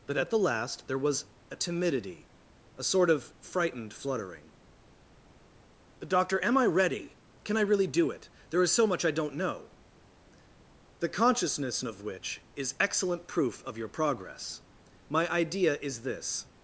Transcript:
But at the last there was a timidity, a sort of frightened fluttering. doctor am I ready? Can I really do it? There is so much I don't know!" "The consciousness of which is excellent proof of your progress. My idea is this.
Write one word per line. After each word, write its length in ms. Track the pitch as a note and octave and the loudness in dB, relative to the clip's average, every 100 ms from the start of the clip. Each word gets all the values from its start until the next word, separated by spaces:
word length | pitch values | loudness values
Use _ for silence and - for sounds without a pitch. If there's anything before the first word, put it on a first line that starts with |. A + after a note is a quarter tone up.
But 120 | - C#3 | -2 -2
at 120 | C3+ | 0
the 100 | A3 | 2
last 480 | F3 A2+ B2 - - | 2 2 -2 -6 -4
there 100 | C3+ | 0
was 280 | D3 C#3 - - - | 0 0 -6 -20 -18
a 60 | |
timidity, 720 | - - E3+ F3 C3+ F#2+ E2 - - - - - - | -8 -4 0 2 0 -4 -14 -20 -20 -20 -20 -20 -6
a 60 | |
sort 260 | B2+ F#3+ F3 | 0 4 6
of 240 | D3+ - - | 4 2 -20
frightened 540 | - F#3 E3+ B2 A2 | -4 0 0 -2 -10
fluttering. 600 | - C#3 B2 F#2+ D#2+ D#2 - - - - - - - - - - - - - - - | -6 -4 -4 -4 -12 -18 -20 -20 -20 -20 -20 -20 -20 -20 -20 -20 -20 -20 -20 -20 -16
doctor 380 | D#3 F#3 F3+ F#3 | 2 2 4 0
am 120 | F#3+ C4 | 2 4
I 100 | A#3 | 4
ready? 500 | E3 F3+ A#2 G2 - - - | 4 2 0 -8 -18 -20 -16
Can 120 | - G#3+ | -2 0
I 60 | |
really 260 | G#3 G3+ F#3+ | 4 4 4
do 220 | C#3+ D3+ | 2 2
it? 200 | F2 - - - | -2 -14 -20 -2
There 120 | E3+ | 2
is 120 | F3 | 2
so 120 | - G#3+ | 4 4
much 180 | F3 | 4
I 80 | E3+ | 0
don't 240 | D3 D3+ C#3+ | 0 -4 -2
know!" 360 | F3+ F2+ - - - - - - - - - - - - - - | -4 -4 -12 -20 -20 -20 -20 -20 -20 -20 -20 -20 -20 -20 -20 -6
"The 100 | E3 | -4
consciousness 720 | - A#3 A#3+ E3+ - C3 - | 2 2 4 0 -2 -4 -4
of 200 | B2 F#2+ | -6 -6
which 440 | G#2 F#2 - - - - | -8 -8 -10 -12 -12 -8
is 200 | C3 - | -8 -2
excellent 480 | F#3+ - F3+ F3 - | 0 0 -2 -4 -2
proof 360 | F3+ C3 - | 0 0 -2
of 140 | - A2 | -10 -8
your 100 | A2 | -8
progress. 760 | - D3+ A#2+ F2+ - - - - - - - - | -2 0 0 -6 -12 -12 -14 -18 -20 -20 -20 -4
My 220 | D3+ E3+ | -2 0
idea 480 | E3+ E3 F#3+ E3+ C#3+ | 0 0 2 2 2
is 200 | C#3 A#2 | -4 -6
this. 440 | B2+ F#2 - - - - | -6 -6 -6 -8 -10 -20